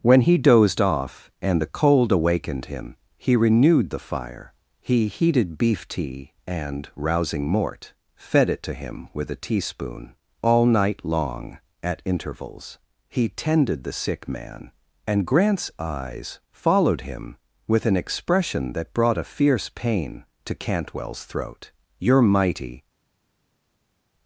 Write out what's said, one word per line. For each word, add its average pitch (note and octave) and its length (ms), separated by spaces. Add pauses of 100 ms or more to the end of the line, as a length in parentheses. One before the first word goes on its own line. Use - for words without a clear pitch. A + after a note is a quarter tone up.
When B2+ 200
he E3 180
dozed A#2 420
off D2+ 500 (120)
and F2+ 200
the D#2 60
cold C3+ 460
awakened E2 540
him, A#1+ 300 (200)
he B2 200
renewed A#2 540
the D2 80
fire; A#1+ 560 (260)
he A#2 280
heated A#2 500
beef A#2 300
tea, C2+ 460 (120)
and, D2 480
rousing D#2 540
Mort, F2 460 (200)
fed C3+ 340
it D#2 140
to D2+ 120
him C2 380
with D2 200
a C#2 40
teaspoon. A#1+ 760 (260)
All A#2 260
night G#2 380
long, B1+ 540 (240)
at E2+ 240
intervals, C#2+ 720 (320)
he A#2 200
tended B2+ 520
the - 100
sick - 360
man, A1 420 (380)
and G2+ 180
Grant's F#3+ 540
eyes C2 580 (140)
followed D#3+ 480
him A#1 360 (300)
with A2 180
an G#2 120
expression F2 800
that - 200
brought A#2 240
a D#2+ 60
fierce C3+ 440
pain D2+ 560 (200)
to - 100
Cantwell's D2+ 680
throat. - 480 (260)
"You're B2+ 240
mighty F#2 600 (1400)